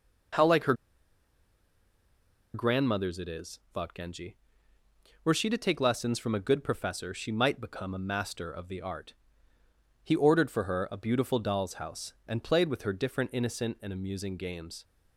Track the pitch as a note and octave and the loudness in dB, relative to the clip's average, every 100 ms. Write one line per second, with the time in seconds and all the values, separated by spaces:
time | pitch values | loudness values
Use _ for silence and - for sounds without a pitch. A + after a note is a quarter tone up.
0 | _ _ _ - D#3+ E3 - B2 _ _ | _ _ _ 4 6 6 4 0 _ _
1 | _ _ _ _ _ _ _ _ _ _ | _ _ _ _ _ _ _ _ _ _
2 | _ _ _ _ _ A2 A#2 B2+ C3+ G2+ | _ _ _ _ _ 0 2 4 4 2
3 | F#2+ F2 E2+ E2 F2 - _ - E2 - | 0 -2 -6 -8 -10 -16 _ -6 -6 -6
4 | F2 F2 F2 - _ _ _ _ _ _ | -10 -8 -12 -14 _ _ _ _ _ _
5 | _ _ D#3+ D#3+ A3 A#3 - D#3+ B2+ A#2+ | _ _ 0 2 2 0 0 2 2 2
6 | A#2+ A#2+ A#2 G#2+ G2 C#3 - A#2 F#2+ - | 0 -2 0 0 2 2 2 -2 -2 -4
7 | F2+ F#2 - A2 C3 - G#2+ - F#2+ F#2+ | -8 -6 -4 2 2 2 -10 -8 -6 -6
8 | F#2+ G2+ G2+ - E2+ D#2 F2+ F#2+ F#2 D#2 | -2 -2 -4 -8 -8 -10 -10 -8 -6 -8
9 | - _ _ _ _ _ _ _ _ _ | -12 _ _ _ _ _ _ _ _ _
10 | - D#3+ D3 E3 D3 A#2 F#2+ F#2 F#2+ G2+ | 0 6 6 6 4 0 0 -2 -2 -6
11 | A2 B2 B2+ B2+ G#2 G2 F#2+ - D#2+ - | 0 0 2 0 2 -2 -2 -6 -10 -10
12 | - _ - A#2 - E3 F3 B2 - F#2+ | -14 _ -6 -6 2 2 4 0 -4 -2
13 | C3 - B2 B2+ A#2+ - A2+ - G2+ F#2+ | -4 -2 -2 -2 -2 -2 -4 -4 -8 -6
14 | F#2+ G2 G2 F#2 F#2 F2 E2 - - _ | -4 -4 -6 -6 -6 -8 -10 -14 -18 _
15 | _ | _